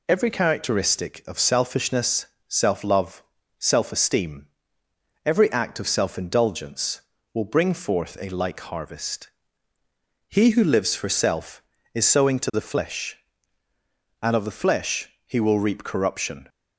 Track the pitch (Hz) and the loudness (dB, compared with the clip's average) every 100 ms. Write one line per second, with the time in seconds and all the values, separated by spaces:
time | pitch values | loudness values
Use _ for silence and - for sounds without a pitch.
0 | - 185 240 - 170 156 - 104 90 - | 0 0 0 2 0 0 0 0 0 -2
1 | 85 - - 85 - 123 127 131 - 127 | -4 -10 -12 -2 2 2 2 -2 0 -2
2 | 120 - - _ _ - 107 98 101 98 | 0 -4 -6 _ _ 0 0 0 2 2
3 | 87 - _ _ _ _ - 127 107 - | 0 -10 _ _ _ _ 2 2 2 -2
4 | - 120 85 71 71 _ _ _ _ _ | 0 0 0 -8 -18 _ _ _ _ _
5 | _ _ 147 160 214 120 110 - 101 - | _ _ -2 4 4 2 -2 -4 -2 0
6 | 95 - 90 120 113 85 73 67 - - | 0 -2 0 2 2 0 -12 -8 -8 -8
7 | _ _ _ 117 104 151 185 175 - 90 | _ _ _ -6 0 2 2 -2 -2 -2
8 | 80 - 95 90 92 - - 85 76 78 | -2 -10 -8 -4 -4 -6 -10 -10 -10 -10
9 | - - - _ _ _ _ _ _ _ | -10 -10 -14 _ _ _ _ _ _ _
10 | _ _ _ 196 233 220 185 117 95 - | _ _ _ 4 6 6 4 4 2 -4
11 | 98 - 113 80 - - _ _ _ 117 | -4 0 0 0 -6 -20 _ _ _ 0
12 | - 143 139 131 - 107 - 104 80 - | 2 4 4 2 0 -4 -2 -4 -4 -8
13 | - - _ _ _ _ _ _ _ _ | -10 -14 _ _ _ _ _ _ _ _
14 | _ _ 113 113 104 - 196 120 - - | _ _ 0 0 -2 -2 0 0 -2 -6
15 | - _ _ 123 107 104 101 - - 98 | -8 _ _ 0 2 4 2 -2 -6 0
16 | 95 - - 71 67 _ _ | 0 -2 -8 -8 -16 _ _